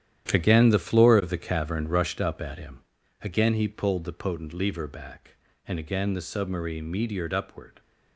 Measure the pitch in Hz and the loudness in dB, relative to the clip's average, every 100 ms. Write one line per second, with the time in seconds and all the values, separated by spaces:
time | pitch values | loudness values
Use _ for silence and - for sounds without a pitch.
0 | _ _ - 92 95 113 120 104 - 113 | _ _ -2 2 6 6 6 4 2 6
1 | 117 110 87 85 - 85 73 80 78 87 | 8 6 4 -6 -2 -2 -2 -4 0 0
2 | 85 - 87 - 76 71 73 65 _ _ | 0 -2 -4 -4 -10 -10 -14 -16 _ _
3 | _ _ 98 87 110 110 107 - 101 92 | _ _ -4 0 2 2 -2 0 -2 0
4 | 85 - 98 85 78 87 98 85 76 73 | -4 -6 -6 -6 -8 -4 -4 -4 -8 -10
5 | 69 62 _ _ _ _ - 87 76 95 | -14 -18 _ _ _ _ -6 -6 -4 -2
6 | 101 92 - 104 95 90 85 80 78 92 | -2 -2 -4 -4 -2 -2 -4 -6 -6 -4
7 | 117 98 82 95 - - 62 - _ _ | -4 -4 -4 -4 -6 -18 -20 -20 _ _
8 | _ | _